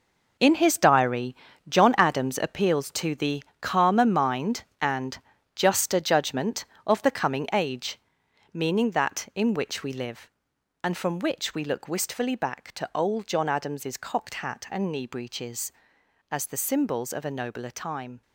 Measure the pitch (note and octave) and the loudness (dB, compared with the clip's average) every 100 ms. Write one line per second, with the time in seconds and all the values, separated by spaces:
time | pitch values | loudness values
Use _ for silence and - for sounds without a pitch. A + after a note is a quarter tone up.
0 | _ _ _ _ C4+ D#4+ E4 - D#3+ C3+ | _ _ _ _ 6 6 4 6 6 8
1 | B2+ B2 B2 - - _ - F#3 G#3+ B3 | 4 0 -6 -10 -20 _ -2 6 6 6
2 | E3+ C#3+ C3 - - - G3 D3+ C#3 - | 2 2 -2 -2 -4 0 2 2 -2 -4
3 | E3 D3 D3 C#3+ - _ - F#3 F3+ G#3 | -4 -2 -2 -2 -8 _ -2 4 6 6
4 | A#3+ E3+ C3+ B2+ E3 A#3+ - _ D3 C3 | 4 4 2 0 -2 -4 -8 _ -2 -2
5 | C3 - _ _ _ - F#3 F#3+ - F#3 | -6 -10 _ _ _ 2 2 2 0 0
6 | D#3+ D#3+ - B2+ F3+ - - _ - G#3+ | 4 2 2 -4 -4 -4 -12 _ 0 2
7 | C#4 - D3+ C3+ D#3 G#3 D3+ B2+ - - | 2 0 -2 -2 -2 -2 -2 -6 -10 -12
8 | _ _ _ _ _ E3 D#3+ G3 A#3 E3 | _ _ _ _ _ -2 0 2 2 2
9 | C#3 - - - A#3 F3 - - C#3 C3 | -2 -4 -10 -2 0 0 -4 -6 -8 -8
10 | A#2+ A#2 - _ _ _ _ _ F3+ F3 | -8 -10 -20 _ _ _ _ _ -4 -2
11 | F#3 E3+ D4 - - D#3+ D3 - - E3+ | -4 -2 -4 -4 -6 -6 -4 -6 -4 -6
12 | - - B3 B3+ C#3 - - - - D3+ | -6 -4 -4 -2 -4 -6 -14 -10 -6 -2
13 | F3+ A3 G#3 E3 D#3 C#3+ C#3+ C#3+ C3+ - | -2 -2 -2 -2 0 -2 -2 -8 -8 -10
14 | - - - - C#3 - - F#3+ G3 D3 | -6 -6 -6 -10 -8 -10 -8 -4 -4 -4
15 | B2+ B2 A#2+ - A#2+ A#2 - _ _ _ | -6 -8 -10 -10 -10 -8 -10 _ _ _
16 | _ _ _ D3 - C#3 - C4+ C4+ A#2+ | _ _ _ -6 -4 -6 -2 0 0 -2
17 | B2+ - D3 C3+ A#2+ A2+ A#2+ - E3 D3 | -4 -6 -6 -6 -6 -8 -10 -10 -8 -8
18 | B2 B2 _ | -10 -16 _